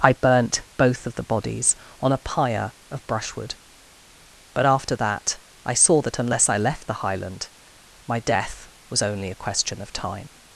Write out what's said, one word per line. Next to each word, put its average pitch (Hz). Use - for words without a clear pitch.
I 139
burnt 127
both 127
of 120
the 120
bodies 113
on 135
a 135
pyre 110
of 139
brushwood; 110
but 131
after 135
that 107
I 120
saw 151
that -
unless 120
I 110
left 117
the 110
highland 95
my 117
death -
was -
only 101
a 95
question -
of 98
time. 98